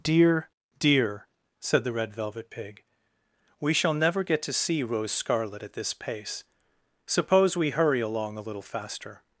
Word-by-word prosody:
"Dear, 160 +1 +5 0.3
dear!" 130 -9 +3 0.3
said - - +2
the 125 -2 -3
Red 115 -2 -3
Velvet 110 +1 -7
Pig, 105 +1 -12 0.8
"we 150 +1 +1
shall 155 +1 +3
never 165 +5 +2
get 160 -4 0
to - - -4
see 160 -5 +1
Rose 110 -3 -3
Scarlet 105 -2 -1
at - - -12
this - - -3
pace. 105 -1 -7 0.6
Suppose 190 -1 +4
we 160 -4 +1
hurry 150 -4 +3
along 110 -1 -4
a - - -7
little 105 -1 -9
faster." - - -9
125 Hz, 160 wpm, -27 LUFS, 110-160 Hz, 0.8 s, Dear